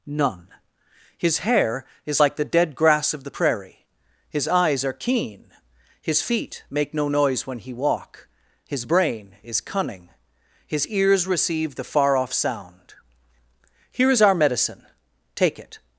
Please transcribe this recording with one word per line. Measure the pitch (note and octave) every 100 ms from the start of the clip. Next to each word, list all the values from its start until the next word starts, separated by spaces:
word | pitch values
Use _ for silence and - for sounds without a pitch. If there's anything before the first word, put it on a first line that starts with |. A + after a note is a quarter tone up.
None. | - D3 C3+ F2+ E2+ - _ _ _ _ _ _
His | E3+ -
hair | F#3+ A#3+ A#2+ B2+ - _
is | - D3
like | C#3+ C#3+
the |
dead | D3 E3 E3+
grass | C3 D#3 D3+ -
of | C#3+
the | C3+
prairie; | - E3 A2 F#2+ - _ _ _ _ _
his | D3 C#3+
eyes | F3+ F3 C#3
are | C3+
keen; | C3 - B3+ B2 G2 - _ _ _ _ _
his | - -
feet | - A#3 C#3+ - _
make | C#3+ D3
no | D3+ D3
noise | D3 C#3+ B2+ -
when | B2
he | G#2+
walk; | A#2+ C#3+ A2+ - - - _ _ _ _
his | C3+
brain | A#2+ F3 D#3+ A2+ G2+ G2
is | A2+ A2+
cunning. | - G3 D3 F#2+ F2 _ _ _ _ _ _
His | D3+ -
ears | G#3 G3 G3 F3
receive | E3+ - D#3+ D#3
the | C3
far | B2 D3 C#3 C3+
off | B2+
sound. | - C#3 A2+ F2+ F2+ - - _ _ _ _ _ _ _ _ _
Here | - C4
is | A#3+
our | G#3
medicine. | F#3 D3 B2 - G2+ _ _ _ _ _
Take | - F3+ -
it." | - - _